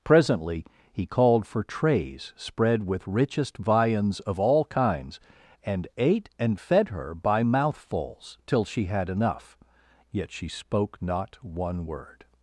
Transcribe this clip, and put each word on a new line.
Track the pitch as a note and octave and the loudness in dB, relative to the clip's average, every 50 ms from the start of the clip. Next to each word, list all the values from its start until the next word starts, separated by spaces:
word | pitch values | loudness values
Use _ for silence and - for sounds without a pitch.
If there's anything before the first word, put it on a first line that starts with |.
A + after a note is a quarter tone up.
| _ | _
Presently | - D3 E3 D3+ - B2+ E2+ D#2 E2+ E2+ E2 D#2+ - _ _ _ _ | 8 6 6 6 4 0 0 -2 -4 -6 -6 -6 -10 _ _ _ _
he | _ - F#2 | _ -6 -6
called | - - - B2+ B2 A#2 A2+ G2 | -2 2 4 6 6 6 4 2
for | - - A#2 G2+ | -2 -6 -6 -6
trays | - - - - D#3 D3 G2+ - C2+ - - - - _ | -6 -6 -2 0 2 2 2 0 -4 -10 -14 -16 -16 _
spread | - - - - - A2+ A2+ A#2 A2+ G#2 | -16 -16 -12 -2 2 2 4 4 2 0
with | F2+ F#2+ F#2 - | -2 -4 -4 -4
richest | G2+ F#2+ A2+ C#3 - - D3+ C#3 - _ | -4 0 0 0 0 0 -4 -4 -4 _
viands | - G2+ A2 G#2+ A2+ A2+ A#2 A2+ G#2+ G#2 G2+ F#2 - | -6 0 2 4 4 4 2 2 2 2 0 0 -2
of | - G#2 F#2+ F2+ | -4 -6 -2 0
all | G2 A#2 C#3+ D#3 D3 | 2 4 4 2 2
kinds | _ - C#3 B2+ A2 F2 C#2+ C2 B1+ - - _ _ - - - - - _ - | _ 0 0 2 2 0 -2 -6 -12 -16 -18 _ _ -20 -20 -20 -20 -20 _ -6
and | G#2+ G2 F#2 E2+ - _ | -4 -4 -4 -4 -8 _
ate | - B2 D3+ G3+ A#3 G#3 - _ - | 0 2 2 2 0 -2 -10 _ -2
and | A#2+ A2+ G#2+ | 0 0 0
fed | - - - F3 G3 A3 - | -2 -2 2 2 2 2 2
her | F#2+ D#2+ C2+ C#2 E2+ | -4 -8 -8 -8 -10
by | E2+ - G#2+ G#2 A2 | -2 0 0 2 2
mouthfuls, | A#2 A#2 A#2+ C3+ C#3+ D#3 - - - _ G#2+ F2 D2 B1+ - _ - - - _ _ | 2 2 2 2 0 -2 -4 -6 -10 _ -6 -6 -6 -6 -10 _ -20 -20 -20 _ _
till | - C#3+ A#2+ G2+ | 0 0 0 0
she | - - B2 G#2 | 0 -4 -4 -4
had | F2 G#2 G2+ F2+ F2 | -2 -2 -4 -2 -2
enough; | F#2 G2 A2+ A3 - - - - - _ _ _ _ _ _ _ _ _ _ _ | -2 0 0 0 -2 -4 -12 -20 -20 _ _ _ _ _ _ _ _ _ _ _
yet | - G2+ E2+ - | -6 -6 -6 -6
she | - - F#2 D#2+ | -10 -12 -10 -10
spoke | - - - _ - G#2 G#2 G2+ - _ | -10 -12 -8 _ -2 -2 -2 -2 -6 _
not | F#2 F2+ F2 F2+ G2 - - _ | -4 -4 -4 -4 -4 -8 -14 _
one | - F#2+ D#2+ F2 F2+ F2 F2+ F2 E2 | -16 -12 -8 -6 -6 -4 -4 -6 -6
word. | D#2+ D#2 C#2 C2 - - _ - _ _ _ | -8 -10 -12 -12 -16 -20 _ -20 _ _ _